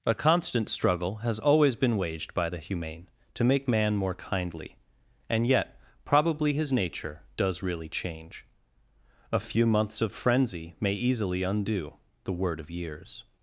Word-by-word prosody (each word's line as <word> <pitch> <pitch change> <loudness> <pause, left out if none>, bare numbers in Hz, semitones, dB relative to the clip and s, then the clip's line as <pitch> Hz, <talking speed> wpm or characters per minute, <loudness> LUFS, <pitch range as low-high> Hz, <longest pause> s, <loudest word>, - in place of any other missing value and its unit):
A 115 - +2
constant 155 -8 +2
struggle 90 +3 +1
has 115 0 -2
always 145 +2 +5
been 120 -3 +2
waged 80 -4 -4
by 85 -3 0
the 85 +1 -5
humane 85 0 -7 0.2
to - - -2
make 135 +2 +3
man 110 -3 +2
more 95 -2 -1
kindly, 90 -5 -5 0.5
and 115 +1 +1
yet 130 0 +2 0.2
probably 150 0 +3
his 150 0 -1
nature 85 - -2
does 95 -1 -1
really 85 -3 -4
change. 80 -1 -7 0.9
A - - +2
few 115 +1 +1
months 110 -1 +2
of 110 - 0
frenzy 115 -10 +1
may 100 -2 +2
easily 105 -5 0
undo 100 -4 -2 0.3
the - - -3
word 90 -3 -2
of 80 +1 -12
years. 85 -3 -8
100 Hz, 155 wpm, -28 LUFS, 85-120 Hz, 0.9 s, always